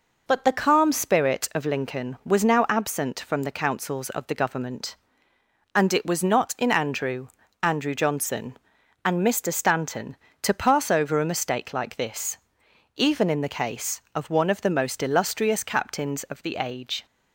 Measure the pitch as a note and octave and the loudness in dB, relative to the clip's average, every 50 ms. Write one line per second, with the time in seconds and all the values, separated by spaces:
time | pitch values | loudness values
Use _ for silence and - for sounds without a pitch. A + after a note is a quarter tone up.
0 | _ _ _ _ _ - C4+ C4 - C4 C4 - - C#4 D4 D#4 D#4 D#4 C4+ - | _ _ _ _ _ 0 0 4 4 2 2 2 2 4 6 6 6 4 2 0
1 | - _ F#3+ E3 C#3+ C3+ C3 - - - - D#3 C#3 D3+ C#3+ C#3 C3+ C3 - C3+ | 0 _ 2 4 4 2 2 0 -4 -4 -4 -4 -2 -2 -2 -2 -4 -4 -6 -6
2 | B2 B2+ C3 - _ - F#3+ G3+ G3+ A3+ A#3 A#3+ A3+ - G#3+ A3+ G#3 - - - | -6 -6 -10 -12 _ 0 2 4 4 4 6 6 6 4 4 0 0 -2 -2 -2
3 | C#3+ B2+ - - - - D#3 C#3+ C#3 C#3 _ - D#3 C#3+ C3 - - - C#3+ C3+ | -2 -2 -2 -6 -4 -2 -2 -2 -2 -4 _ -2 0 0 0 -2 -4 -6 -6 -6
4 | C3 - - - - - D#3 - C#3 B2 - C3 B2 B2 B2+ - - - - _ | -6 -6 -6 -8 -6 -6 -2 -2 -2 -2 -2 -6 -6 -6 -8 -8 -10 -12 -12 _
5 | _ _ _ _ _ _ _ _ _ _ _ _ _ _ _ - F#3+ F#3 F#3 - | _ _ _ _ _ _ _ _ _ _ _ _ _ _ _ 4 4 4 2 0
6 | - E3+ F3 E3 F3+ F#3 G#3 B3+ - - - - B3 B3 A3 E3+ D3+ D3 C3+ - | 0 0 -2 0 2 2 4 2 2 0 -2 -2 0 2 2 2 0 0 -2 -4
7 | C#3 C3 B2+ B2+ C3 B2+ _ _ _ _ _ _ - E3+ D#3+ D3+ C#3 D3 C#3 - | -4 -4 -4 -6 -10 -14 _ _ _ _ _ _ 0 0 0 0 -2 -4 0 0
8 | D#3 D3 D3 C#3+ - - - - - C3 B2+ - _ _ _ _ _ _ _ _ | 0 0 0 0 -4 -4 -6 -6 -8 -10 -14 -16 _ _ _ _ _ _ _ _
9 | _ F3+ F3+ F3 F#3 A3+ A#3+ - - F3 D#3+ - - F#3+ E3 E3 D#3+ C#3+ - A#2 | _ 0 2 4 2 2 2 0 -4 -4 -4 0 2 2 2 2 -2 -4 -8 -10
10 | A2+ - C#3 _ _ _ _ _ - - G3 - - B3 C4+ D4 - - F#3 D#3 | -10 -10 -14 _ _ _ _ _ -2 -2 -2 2 4 4 4 4 4 2 2 2
11 | D3+ C#3 D#3 D3+ D3+ E3 F3 - - - B2+ B2 - - - C3 A#2+ A#2 - - | 2 2 0 0 0 0 -2 -4 -2 -2 -4 -4 -4 -6 -6 -6 -6 -6 -6 -6
12 | B2 A2 - - - - - _ _ _ _ _ _ _ _ _ _ _ _ - | -6 -6 -6 -8 -8 -8 -8 _ _ _ _ _ _ _ _ _ _ _ _ 0
13 | B3 D4 D4+ - G#3+ F3 D#3 D3 C#3+ C#3+ - - C3+ A#2 - - - - - - | 0 0 2 2 0 0 2 0 -2 -4 -4 -4 -6 -6 -6 -8 -8 -8 -8 -8
14 | _ _ _ D#3 D3 - D#3+ D#3+ D#3+ F3+ G3+ - - G3 E3+ C#3 C3 C3 - - | _ _ _ -8 -6 0 2 2 2 2 0 0 0 0 0 0 0 -2 -4 -4
15 | D3 C3+ C#3+ E3 F#3+ - - - A3 G#3+ A3 G#3+ - - - - - - - - | -4 2 2 2 2 0 -2 -2 0 0 0 -2 -4 -2 -4 -4 -4 -4 -6 -6
16 | - C#3+ C#3+ C#3+ - _ C#3 - _ D3 - - C3+ B2 B2 B2+ B2+ - - - | -4 -4 -4 -6 -6 _ -12 -10 _ -8 -6 -6 -6 -6 -6 -10 -10 -8 -10 -10
17 | - _ _ _ _ _ | -10 _ _ _ _ _